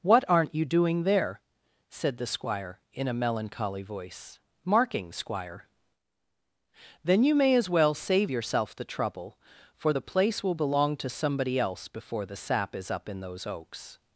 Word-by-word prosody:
"What 225 +8 +7
aren't 165 -3 +4
you 160 +1 +1
doing 170 +2 +3
there?" 195 +1 +2 0.5
said 125 - -3
the 125 - -4
Squire, 100 -5 -4
in 135 0 -3
a 125 - -1
melancholy 110 -4 -3
voice. 95 -3 -11 0.3
"Marking, 210 - +2
Squire." - - -7 1.4
"Then 185 +7 +5
you 300 +2 +5
may 270 -2 +6
as 235 -7 +3
well 155 -4 +5
save 190 +6 +1
yourself 115 -4 -1
the - - -8
trouble, - - -5 0.4
for 155 -1 +1
the 135 -2 0
place 195 - +1
will 185 -3 0
belong 145 -1 +1
to 130 - -4
somebody 135 -2 -1
else 95 -7 -2
before - - -7
the - - -11
sap - - -2
is 95 - -7
up - - -5
in 95 -2 -7
those 90 -1 -9
oaks." 80 - -10
145 Hz, 165 wpm, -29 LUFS, 110-180 Hz, 1.4 s, What